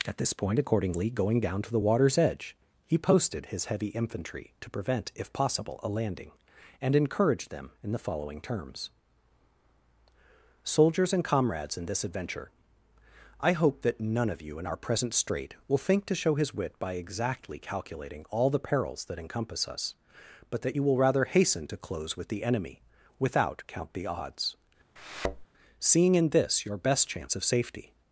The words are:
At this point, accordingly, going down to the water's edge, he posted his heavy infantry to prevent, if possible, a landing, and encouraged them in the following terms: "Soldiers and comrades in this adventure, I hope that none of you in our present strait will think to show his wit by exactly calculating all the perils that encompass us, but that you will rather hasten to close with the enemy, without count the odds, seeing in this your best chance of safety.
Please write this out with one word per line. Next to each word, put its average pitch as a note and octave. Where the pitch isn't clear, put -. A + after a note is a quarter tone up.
At G#2
this -
point, G#2
accordingly, F#2+
going A2+
down G2
to -
the A#2
water's A#2+
edge, -
he E3
posted F3
his -
heavy G#2+
infantry G2+
to -
prevent, G#2
if -
possible, -
a G#2
landing, G#2
and C3+
encouraged D3
them C#2
in G2+
the A#2
following D2+
terms: E2
"Soldiers E3
and F#3
comrades G#2
in F2
this F#2+
adventure, F2+
I D#3+
hope D#3
that -
none A2
of E2
you D2+
in E2+
our E2
present A#2
strait C#2+
will C3+
think G3
to F#3+
show D#3
his C#3+
wit F#2+
by F#2
exactly F#2
calculating D#2
all B2
the C#3
perils F#2
that -
encompass -
us, -
but -
that C#3
you C#3
will C#3
rather C3
hasten F#2
to -
close D#2+
with F2+
the G2+
enemy, G#2
without B2
count -
the F#2
odds, E2+
seeing F3+
in E3
this -
your G#2
best C3
chance -
of -
safety. -